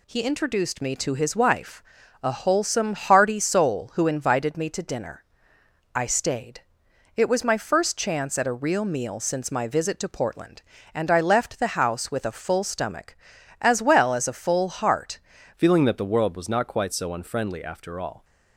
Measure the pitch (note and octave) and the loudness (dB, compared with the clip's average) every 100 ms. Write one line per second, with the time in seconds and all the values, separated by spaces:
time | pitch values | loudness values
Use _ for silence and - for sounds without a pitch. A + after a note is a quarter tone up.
0 | _ A#3+ A#3 D4 D4 G#3 F3 - C3+ C3 | _ -4 -2 -2 -2 -2 -2 -4 -6 -4
1 | - C3+ D3+ G3+ A#3+ G#2+ - - _ _ | -4 -2 -2 2 2 2 -4 -20 _ _
2 | - _ C3 B2+ F#3+ F#3+ G#3 A3+ A3 G#3 | -20 _ -6 -2 0 2 2 -2 -2 -4
3 | - F#3+ G3+ G#3+ - G3 D3 G2+ - - | 6 6 6 0 0 4 2 0 -6 0
4 | E3 D3+ C#3+ C3 D3+ D#3+ D#3+ - F3 B2 | 0 2 2 2 0 -4 -8 -8 -8 -8
5 | F2 - _ _ _ _ _ _ _ B2+ | -10 -16 _ _ _ _ _ _ _ -6
6 | B2 - E3+ A#2+ A#2 B2+ _ _ _ _ | -2 -2 -2 -4 -8 -20 _ _ _ _
7 | _ - G#3 A#3+ A#3+ A3 - D#4 F4 - | _ 0 2 2 0 -2 2 0 0 -4
8 | - D#3 C#3 - C3 B2 D3 F#3+ G#3+ D3 | -4 -2 -2 -2 -2 -2 -2 -2 -2 -4
9 | A#2 G2+ - C3+ B2 C3 A#2 D3+ E3 - | -4 -6 -6 -6 -4 -4 0 0 0 -4
10 | G3 - A#2 - - - _ - - D3+ | -8 -4 -4 -4 -18 -20 _ -20 -12 -6
11 | D#3+ E3+ E3 G#3+ - - A#3 F3+ B2 A#2+ | 2 2 4 2 2 -6 -4 0 0 0
12 | - C3+ A2+ - - F#3 G3+ - A#2+ E2+ | -6 -4 -6 -8 -2 -2 -2 -6 -6 -6
13 | - - - - - - A#3 A#3+ A3+ D4+ | -16 -20 -20 -20 -20 0 2 2 6 6
14 | B2+ B2 C3 - - F3 F#3 - G3 F2+ | 6 2 -2 -4 0 0 0 0 0 0
15 | - - _ - - _ E3+ F3 C3 G#2 | -2 -16 _ -20 -20 _ 4 6 4 2
16 | G2 A2+ G#2+ F2+ F2+ A#2 B2 A2+ G2 - | 0 2 0 -2 -4 -4 -2 -2 -4 -4
17 | F2 E2+ F2 A#2 G#2 E2+ C#2+ E2 - F2 | -6 -8 -6 -6 -4 -6 -10 -12 -12 -10
18 | E2+ - _ _ _ | -10 -12 _ _ _